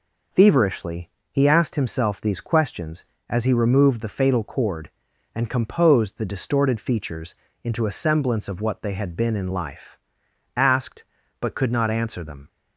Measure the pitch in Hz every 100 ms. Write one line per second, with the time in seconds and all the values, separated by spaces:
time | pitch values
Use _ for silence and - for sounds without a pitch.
0 | _ _ _ - 202 147 98 - 87 85
1 | 87 _ _ - 143 160 165 - 131 -
2 | 110 101 107 95 - 160 151 - 80 82
3 | - _ _ 117 113 120 117 131 143 117
4 | 107 - 135 123 104 - 110 82 80 _
5 | _ _ _ 113 117 123 113 - 170 131
6 | 107 - 101 95 - 143 139 117 - 113
7 | - 82 80 - _ _ 120 113 107 -
8 | 156 156 131 110 - 90 107 - 104 95
9 | 98 82 117 107 92 95 76 - - _
10 | _ _ _ _ _ - 135 131 - -
11 | _ _ _ _ 120 - 127 120 110 113
12 | 113 - 78 71 71 _ _